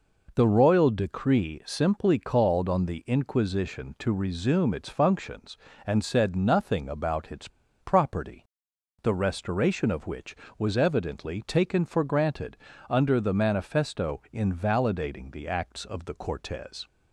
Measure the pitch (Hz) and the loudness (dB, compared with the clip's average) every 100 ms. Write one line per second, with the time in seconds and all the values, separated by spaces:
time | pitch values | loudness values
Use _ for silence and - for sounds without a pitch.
0 | _ _ - - 117 104 139 185 151 101 | _ _ -6 2 4 6 6 6 4 2
1 | 98 - 135 131 80 80 - - 160 202 | -4 -2 2 2 2 -8 -12 0 0 2
2 | 202 135 - 123 107 87 92 92 87 85 | 2 0 2 2 4 2 2 0 0 -4
3 | - 127 139 127 101 98 90 - 67 - | -2 -2 0 0 2 0 -4 -6 -14 -6
4 | - 98 95 85 104 180 151 87 - - | -2 0 -2 -2 0 2 0 -2 -6 0
5 | 160 190 - - - - - - - 110 | 2 2 -4 -16 -18 -20 -20 -14 -2 -2
6 | - 127 104 90 98 180 - 92 67 76 | 2 2 2 2 2 2 0 -4 -4 -6
7 | 80 80 - 73 - _ _ _ - 190 | -4 -4 -6 -14 -16 _ _ _ 0 0
8 | 147 - - - _ _ _ _ _ _ | 2 -4 -8 -16 _ _ _ _ _ _
9 | 120 92 95 - - 90 156 - 123 80 | -2 2 0 -2 -6 0 0 2 -2 -2
10 | - 64 - - - - 107 104 165 139 | -4 -10 -12 -20 -20 -4 -2 2 2 2
11 | 82 71 - 90 - 160 185 185 165 170 | -2 -8 -6 -6 -2 0 2 0 0 0
12 | 143 143 156 - - - - - - 123 | 0 0 0 -2 -10 -12 -20 -20 -2 0
13 | 139 127 104 98 107 101 - 151 151 - | 2 2 2 2 2 0 0 -2 -2 -4
14 | 82 73 _ 113 101 87 104 113 123 87 | -4 -4 _ -4 -2 0 0 2 0 -2
15 | 76 67 67 73 78 87 82 - - 90 | -6 -8 -12 -12 -6 -4 -6 -12 -10 -10
16 | 80 76 - 71 - 67 62 - - _ | -10 -8 -8 -8 -8 -10 -10 -16 -16 _
17 | _ | _